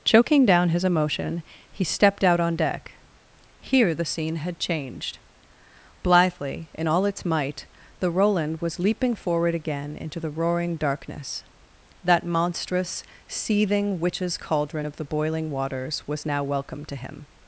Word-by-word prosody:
Choking 255 Hz, +4 st, +7 dB
down 175 Hz, -2 st, +6 dB
his 175 Hz, +2 st, +1 dB
emotion, 165 Hz, -1 st, 0 dB, 0.3 s
he 195 Hz, -, -2 dB
stepped 200 Hz, +4 st, +3 dB
out 175 Hz, -2 st, +6 dB
on 170 Hz, 0 st, +1 dB
deck. -, -, -2 dB, 0.7 s
Here 240 Hz, -10 st, +4 dB
the 170 Hz, +1 st, -3 dB
scene 160 Hz, +1 st, -2 dB
had 170 Hz, +2 st, -6 dB
changed. 150 Hz, -7 st, -3 dB, 0.8 s
Blithely, 175 Hz, -4 st, +3 dB
in 160 Hz, +1 st, -3 dB
all 175 Hz, +5 st, +3 dB
its 200 Hz, -1 st, -2 dB
might, 155 Hz, -5 st, -2 dB, 0.3 s
the 180 Hz, -, +1 dB
Roland 170 Hz, -4 st, +1 dB
was 170 Hz, -1 st, -3 dB
leaping 225 Hz, +6 st, +1 dB
forward 170 Hz, -4 st, 0 dB
again 150 Hz, -3 st, -4 dB
into 160 Hz, +2 st, -8 dB
the 160 Hz, -2 st, -5 dB
roaring 170 Hz, +2 st, 0 dB
darkness. 145 Hz, -2 st, -4 dB, 0.6 s
That 175 Hz, -1 st, +4 dB
monstrous, 175 Hz, +1 st, -1 dB, 0.2 s
seething 205 Hz, -2 st, +1 dB
witch's 180 Hz, +1 st, -1 dB
cauldron 150 Hz, 0 st, -2 dB
of 150 Hz, 0 st, -7 dB
the 155 Hz, -, -6 dB
boiling 155 Hz, +1 st, -2 dB
waters 135 Hz, +1 st, -4 dB
was 150 Hz, +1 st, -5 dB
now 145 Hz, -1 st, -1 dB
welcome 140 Hz, +1 st, -4 dB
to 140 Hz, -, -8 dB
him. 145 Hz, +3 st, -12 dB
165 Hz, 150 wpm, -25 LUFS, 150-180 Hz, 0.8 s, Choking